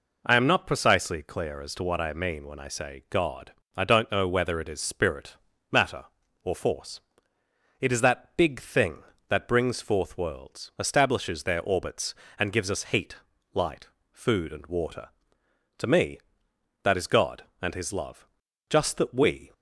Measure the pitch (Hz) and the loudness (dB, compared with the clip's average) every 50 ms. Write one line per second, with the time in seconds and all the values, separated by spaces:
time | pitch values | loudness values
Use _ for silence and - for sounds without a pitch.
0 | _ _ _ _ _ - 120 120 123 139 180 - - - 147 - - 117 101 90 | _ _ _ _ _ 4 4 6 6 4 4 2 2 -2 -4 2 6 4 4 4
1 | - - 87 80 - - - 101 85 76 73 71 71 76 - - 92 87 87 82 | 4 -2 -6 -8 -8 -8 -6 -6 -4 -4 -6 -8 -10 -10 -8 -4 -2 -2 0 0
2 | 82 78 76 80 90 90 80 73 71 71 73 73 71 73 - - 78 69 67 67 | -2 -4 -4 -2 -4 -4 -4 -6 -10 -14 -14 -14 -12 -12 -10 -8 -10 -10 -10 -16
3 | _ _ - 98 87 76 65 65 - - _ _ _ _ _ - 95 95 117 113 | _ _ -2 0 0 0 -4 -8 -16 -20 _ _ _ _ _ -4 2 4 4 4
4 | 113 - 107 98 95 90 90 92 87 85 85 80 80 90 76 - - - - _ | 4 2 0 0 0 2 2 0 0 0 -2 -4 -4 -8 -8 -8 -8 -8 0 _
5 | 113 92 76 69 - - - _ _ _ _ _ _ _ - 123 101 - - 67 | 2 2 2 -2 -12 -18 -20 _ _ _ _ _ _ _ 2 2 2 2 -4 -16
6 | - - _ _ _ _ _ _ _ 90 85 - - 127 80 67 - - - - | -16 -18 _ _ _ _ _ _ _ -6 -6 -2 -2 -2 -2 -2 -8 -16 -16 -18
7 | _ _ _ _ _ _ _ _ _ _ _ _ _ _ _ _ 135 127 123 117 | _ _ _ _ _ _ _ _ _ _ _ _ _ _ _ _ -2 -2 0 4
8 | 131 127 123 - - _ _ - 175 156 131 110 - - - 143 110 85 69 65 | 4 4 4 2 -6 _ _ 2 2 2 2 -6 -14 0 2 2 2 2 -2 -10
9 | - - _ _ _ _ 101 95 - - 120 120 123 127 113 - - - 107 98 | -18 -20 _ _ _ _ -2 -2 0 2 2 2 2 2 -2 -4 -2 0 0 0
10 | 87 - - - 87 80 69 65 67 67 _ - - - _ - 101 - - 143 | 0 -2 -4 -6 -4 -4 -6 -10 -16 -18 _ -18 -18 -16 _ -6 -6 2 4 4
11 | 139 131 123 101 - - 87 78 - 95 87 85 - - 95 90 78 73 - - | 4 4 2 -2 -2 -6 -6 -6 -2 -2 -2 -2 0 0 0 0 0 -4 -8 -8
12 | - - - - - - - - 104 101 95 113 92 98 98 - - - - 110 | -8 -8 -8 -12 -20 -20 -4 -4 -4 0 0 -2 0 0 -4 -4 -2 -2 -2 -2
13 | - _ - - _ _ _ _ _ _ _ 101 90 80 65 - - _ _ _ | -2 _ -16 -20 _ _ _ _ _ _ _ -2 -2 -2 -4 -12 -20 _ _ _
14 | _ _ _ - - 127 113 95 82 73 78 73 76 - 87 87 80 73 - - | _ _ _ -4 0 0 0 0 -2 -4 -10 -12 -10 -4 -4 -4 -4 -4 -8 -12
15 | - - _ _ _ _ _ _ _ _ _ _ _ _ _ - - 110 151 180 | -16 -16 _ _ _ _ _ _ _ _ _ _ _ _ _ -6 0 2 2 2
16 | 98 73 71 - _ _ _ _ _ _ _ _ _ _ _ _ _ 101 95 92 | 2 0 -6 -14 _ _ _ _ _ _ _ _ _ _ _ _ _ 2 2 2
17 | 85 - - 113 95 - 60 - - _ _ _ - 90 - 92 87 - 101 90 | 0 2 4 4 4 2 -2 -12 -18 _ _ _ -4 -4 -4 -4 -6 -4 -4 -4
18 | 76 62 60 - - _ _ _ _ _ _ _ _ _ - 151 147 - - - | -6 -6 -10 -18 -20 _ _ _ _ _ _ _ _ _ 2 2 2 2 -2 -2
19 | 160 - - 123 131 95 71 69 69 - _ _ | -2 -2 2 2 2 2 2 -2 -14 -20 _ _